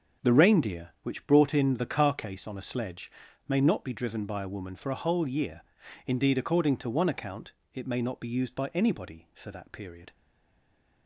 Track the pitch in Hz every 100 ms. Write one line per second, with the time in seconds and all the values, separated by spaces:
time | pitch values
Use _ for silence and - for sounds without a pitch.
0 | _ _ 123 123 190 202 120 85 85 _
1 | 127 - - 147 143 147 135 120 120 -
2 | 147 139 107 95 - 98 - 127 104 87
3 | - - - _ - 139 139 208 131 113
4 | 120 110 101 104 95 98 95 92 135 131
5 | 165 175 147 139 107 80 _ _ - -
6 | - 127 139 131 - 175 151 127 123 123
7 | 180 - 101 98 - _ _ 131 127 123
8 | 123 - 120 123 127 - 135 165 226 143
9 | 87 82 _ - 110 92 - - 95 85
10 | 90 _ _ _ _ _ _ _ _ _